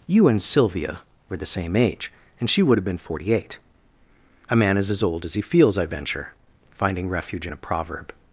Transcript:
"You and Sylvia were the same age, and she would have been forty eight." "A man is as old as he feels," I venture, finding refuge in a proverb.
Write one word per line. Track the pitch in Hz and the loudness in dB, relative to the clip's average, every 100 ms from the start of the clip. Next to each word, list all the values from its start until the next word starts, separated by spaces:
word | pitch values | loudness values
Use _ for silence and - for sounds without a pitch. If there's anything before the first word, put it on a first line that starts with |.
| - | 2
"You | 208 170 | 4 6
and | 107 | 6
Sylvia | - 151 110 85 73 - _ _ _ | 4 4 2 0 -6 -10 _ _ _
were | 92 | -6
the | |
same | - - 85 | -2 -2 0
age, | 101 117 - - _ _ _ | 2 0 -2 -14 _ _ _
and | 117 | -2
she | - | 2
would | 175 110 | 4 2
have | |
been | 95 87 | 2 -6
forty | - 78 87 | -6 -6 -2
eight." | 113 - - _ _ _ _ _ _ _ _ - | -2 -2 -20 _ _ _ _ _ _ _ _ -2
"A | |
man | 117 101 98 | 2 2 0
is | 101 | 0
as | 101 | 0
old | 98 82 | -2 -4
as | 85 | -6
he | 104 | -6
feels," | - 170 131 98 | 0 4 4 4
I | |
venture, | 82 78 73 71 71 _ _ _ _ - | -2 -6 -8 -8 -10 _ _ _ _ -2
finding | 98 92 92 | -2 -2 -4
refuge | 90 - 90 | -6 -6 -10
in | 87 | -10
a | 82 | -12
proverb. | - 85 82 78 - - _ | -6 -4 -4 -10 -14 -20 _